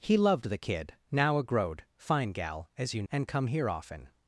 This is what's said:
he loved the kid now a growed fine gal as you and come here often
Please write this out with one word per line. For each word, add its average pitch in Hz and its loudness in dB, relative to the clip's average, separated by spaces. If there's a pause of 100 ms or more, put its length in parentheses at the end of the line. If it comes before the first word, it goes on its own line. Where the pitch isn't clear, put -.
he 214 4
loved 202 4
the 101 -2
kid 80 -4 (180)
now 143 4
a 143 0
growed 98 0 (120)
fine 135 0
gal 80 -6
as 120 -4
you 107 -2
and 139 -2
come 135 -2
here 131 0
often 78 -8 (180)